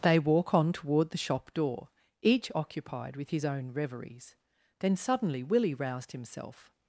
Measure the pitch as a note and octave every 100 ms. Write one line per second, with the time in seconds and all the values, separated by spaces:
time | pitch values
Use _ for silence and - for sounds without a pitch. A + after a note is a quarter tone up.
0 | F3+ E3 D3 D#3+ F3 F3+ D#3 F3 C#3+ D3+
1 | D#3+ - - C3 - - D3 A#2+ - _
2 | _ _ A3 B3 - D#3 D3+ D#3 - B2+
3 | B2+ C3+ C#3+ D#3+ C#3+ C#3 B2+ B2+ D3 B2
4 | - A#2+ - _ _ _ _ _ F#3+ F#3+
5 | - B3+ E3+ C3 B2+ A#3 G#3 C3 C3+ B2+
6 | - B2+ A#2+ - A2 - - _